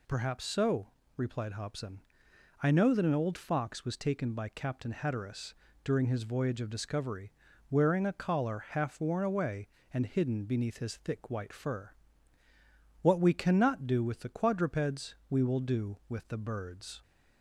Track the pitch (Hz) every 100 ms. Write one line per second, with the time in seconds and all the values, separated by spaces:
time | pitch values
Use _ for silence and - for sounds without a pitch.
0 | - 131 127 127 - - 226 139 95 _
1 | _ - 123 - 107 101 104 - 98 98
2 | _ _ _ - - _ 143 151 240 226
3 | 170 147 170 175 - 160 113 - 123 -
4 | 147 135 123 113 107 - 139 127 120 110
5 | 147 123 98 - - - _ _ - 135
6 | 131 123 113 123 131 120 113 113 - 151
7 | 131 95 101 _ - - _ 135 151 185
8 | 196 - - 160 117 107 - 151 151 -
9 | 156 175 196 196 151 101 104 _ _ 127
10 | 120 - 147 107 104 123 117 - 117 -
11 | - 117 - 117 101 - 151 107 101 _
12 | _ _ _ _ _ _ _ _ _ -
13 | 160 180 175 170 180 185 247 269 127 123
14 | 117 117 120 - 226 196 170 156 147 139
15 | - - _ 135 123 131 127 120 104 101
16 | _ 113 _ 113 107 107 90 92 - -
17 | _ _ _ _